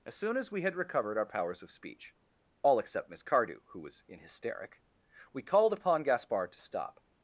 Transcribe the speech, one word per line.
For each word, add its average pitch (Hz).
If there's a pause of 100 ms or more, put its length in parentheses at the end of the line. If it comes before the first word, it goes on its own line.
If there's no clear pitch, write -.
As 123
soon 220
as 262
we 190
had 180
recovered 117
our 107
powers 87
of 85
speech - (460)
all 135
except -
Miss 85
Cardew, 113
who 92
was 76
in 90
hysteric - (500)
we 131
called 214
upon 175
Gaspard 117
to -
stop. - (200)